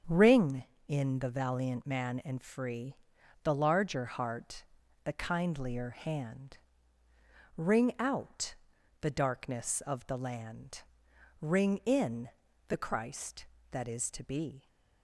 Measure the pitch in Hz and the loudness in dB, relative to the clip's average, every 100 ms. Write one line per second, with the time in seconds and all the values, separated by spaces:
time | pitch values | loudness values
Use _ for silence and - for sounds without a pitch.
0 | - 165 220 254 156 135 - _ - 143 | 2 8 10 10 6 0 -8 _ -4 0
1 | 135 131 127 127 127 127 131 123 147 131 | 2 0 -2 -2 -2 0 -2 -4 -4 -4
2 | 123 127 151 127 - - 127 117 127 - | -2 -6 -6 -8 -8 -8 -6 -6 -10 -14
3 | _ _ - - 156 143 151 175 208 135 | _ _ -20 -4 0 2 4 4 2 -4
4 | 120 - 120 117 - - - - _ _ | -6 -4 -4 -4 -10 -18 -18 -20 _ _
5 | - - - 175 175 143 127 123 123 117 | -8 -6 -2 0 0 -2 -4 -4 -6 -6
6 | 160 151 117 123 135 - _ _ _ _ | -4 -4 -6 -10 -16 -20 _ _ _ _
7 | _ _ _ - - - 165 220 247 - | _ _ _ -20 -18 -4 4 6 4 2
8 | 254 208 - - - - - _ _ _ | -2 -2 -4 -8 -8 -8 -20 _ _ _
9 | 160 135 135 123 - 120 - - - 131 | -4 0 0 0 -6 -6 -4 -4 -2 -6
10 | - 131 127 120 113 117 135 - - _ | -4 -4 -4 -6 -10 -12 -14 -16 -18 _
11 | _ - - - 156 185 196 196 - 269 | _ -20 -20 -10 2 4 4 2 2 2
12 | 156 117 - _ _ _ _ 165 - 117 | 2 -2 -8 _ _ _ _ -4 -2 -4
13 | 117 - - - - - - 135 120 117 | -4 -10 -12 -14 -20 -20 -10 -8 -6 -4
14 | - - 127 139 160 135 _ _ _ _ | -6 -6 -6 -4 -4 -8 _ _ _ _